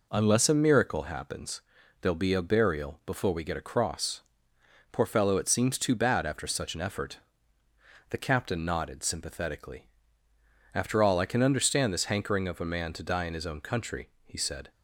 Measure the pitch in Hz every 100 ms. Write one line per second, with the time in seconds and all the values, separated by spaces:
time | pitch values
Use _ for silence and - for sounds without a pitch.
0 | _ 104 107 110 - 151 151 139 - 78
1 | 73 71 - - - - _ _ _ _
2 | 95 82 92 92 87 107 107 76 71 80
3 | - 92 104 82 80 78 - 120 101 -
4 | - - _ _ _ _ _ _ _ -
5 | 113 113 101 95 - - 127 135 - 110
6 | 120 107 78 76 - - 80 - 95 -
7 | 69 - _ _ _ _ _ _ - -
8 | _ - - 127 - 87 82 85 78 67
9 | - 82 80 - 82 73 - 64 - _
10 | _ _ _ _ _ _ _ 98 - 110
11 | 104 90 92 120 131 131 - 143 123 87
12 | - 104 - 101 92 85 85 85 82 80
13 | 78 90 85 82 82 78 - 117 - 64
14 | - _ - - - 69 71 _